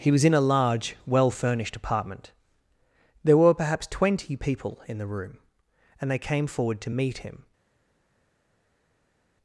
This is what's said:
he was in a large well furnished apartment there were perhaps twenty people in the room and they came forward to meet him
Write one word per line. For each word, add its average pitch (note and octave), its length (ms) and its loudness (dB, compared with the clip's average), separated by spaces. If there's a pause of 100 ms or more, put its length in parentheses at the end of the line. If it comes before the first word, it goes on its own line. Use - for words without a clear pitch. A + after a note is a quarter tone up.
he - 80 2
was C#3+ 160 4
in D#3+ 80 6
a D3 80 4
large C3 540 0 (100)
well C3 240 4
furnished A#2+ 460 -4
apartment G2 560 -6 (920)
there D3+ 140 6
were E3+ 160 8
perhaps D#3 320 -4
twenty F#3+ 500 -2
people B2+ 540 -6
in A2+ 100 -10
the G#2 80 -8
room G2+ 340 -10 (600)
and C3+ 100 -6
they C3 80 -2
came D3 300 -2
forward A#2 360 -4
to - 80 -8
meet B2+ 360 -4
him - 220 -18 (2000)